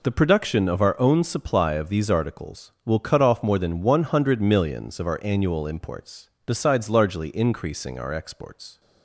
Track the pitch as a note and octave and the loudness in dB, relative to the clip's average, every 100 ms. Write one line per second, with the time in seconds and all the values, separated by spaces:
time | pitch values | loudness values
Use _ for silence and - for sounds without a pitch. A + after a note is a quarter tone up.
0 | B2+ - D#3 G#3 - A2 F#2 F2+ G2+ - | -2 2 4 4 2 0 0 2 0 2
1 | B2+ D#3+ E3 - - G2+ D#2+ D2+ D#2 G#2 | 2 2 0 -6 -2 0 2 -2 -2 -2
2 | G#2 F2 D2 - E2 - - _ - A2 | 2 0 0 -8 -16 -16 -20 _ -2 -2
3 | - D3+ C3 A#2 G#2+ G2+ F2 E2+ G2+ D3+ | 2 4 4 4 2 0 0 0 2 2
4 | D#3+ D3+ C3+ B2 G2+ G#2 D#2+ A#1+ A1 - | 2 0 0 2 4 4 2 -4 -10 -8
5 | E2+ D#2+ G#2 G2+ F#2+ D#2+ D2+ D#2+ - - | -6 -4 -2 0 0 -2 -4 -8 -10 -12
6 | - - _ _ - A#2 D3+ C3 G#2+ A2+ | -14 -20 _ _ -6 -2 0 0 2 2
7 | G#2 F2+ D#2+ - A#2+ A2 D#2+ C#2+ - B1+ | 2 -2 -8 0 0 0 -6 -8 -10 -10
8 | B1+ D#2 - - - - - _ _ _ | -8 -8 -10 -18 -18 -18 -20 _ _ _